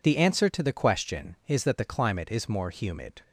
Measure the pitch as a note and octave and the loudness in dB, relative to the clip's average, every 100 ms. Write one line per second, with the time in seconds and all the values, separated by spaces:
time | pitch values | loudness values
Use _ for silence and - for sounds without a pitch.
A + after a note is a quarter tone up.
0 | D#3+ C#3+ F3+ - G3+ - C#3 - A#2+ F#2+ | 2 4 4 4 0 2 -2 2 2 2
1 | - D#2 D2 F2 - C#3 C#3+ A#2+ - - | -2 -8 -8 -16 -2 0 0 0 -2 0
2 | A#2 F#2 D#2+ A2+ - G#2 F2+ - G#2 D2+ | 0 0 -2 -4 -2 -2 -2 -4 -6 -6
3 | A#1+ - _ | -10 -16 _